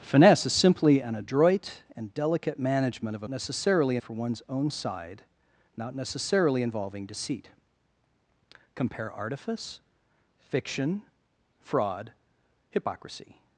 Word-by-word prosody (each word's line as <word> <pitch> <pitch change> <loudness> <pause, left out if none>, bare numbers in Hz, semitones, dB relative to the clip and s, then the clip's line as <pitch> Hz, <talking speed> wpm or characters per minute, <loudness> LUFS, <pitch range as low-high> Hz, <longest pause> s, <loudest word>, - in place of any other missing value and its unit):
Finesse - - +8
is - - 0
simply 160 -6 +6
an 120 -4 -6
adroit 155 - +2
and 110 -4 -11
delicate 155 +1 -2
management 130 -4 -1
of 105 - -11
a 105 - -9
necessarily 140 +1 +1
for 115 -1 -11
one's 115 0 -4
own 135 +3 -2
side, - - -8 0.5
not 115 +3 -9
necessarily 140 +1 +1
involving 100 -4 -5
deceit. 105 +1 -7 1.2
Compare - - -5
ARTIFICE; 140 - -7 0.6
FICTION; 165 +10 -3 0.6
FRAUD; - - -3 0.6
HYPOCRISY. - - -7
130 Hz, 105 wpm, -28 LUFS, 115-155 Hz, 1.2 s, Finesse